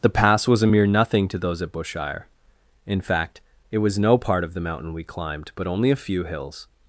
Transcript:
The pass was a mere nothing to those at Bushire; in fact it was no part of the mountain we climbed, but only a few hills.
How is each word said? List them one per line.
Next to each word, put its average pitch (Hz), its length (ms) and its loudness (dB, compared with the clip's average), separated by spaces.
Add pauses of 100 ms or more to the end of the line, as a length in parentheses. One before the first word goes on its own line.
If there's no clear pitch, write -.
The 117 80 4
pass 107 380 2
was 113 160 4
a 110 40 6
mere 107 200 6
nothing 101 420 2
to 92 100 -6
those 87 240 -4
at 82 120 -8
Bushire; 76 500 -8 (640)
in 98 160 -2
fact 82 400 -4 (280)
it 107 100 0
was 104 180 2
no 107 200 6
part 90 280 0
of 80 80 -12
the 87 80 -6
mountain 82 320 -6
we 82 100 -8
climbed, 78 520 -8
but 92 120 -6
only 107 220 0
a 139 160 0
few 90 180 -2
hills. 73 440 -10 (200)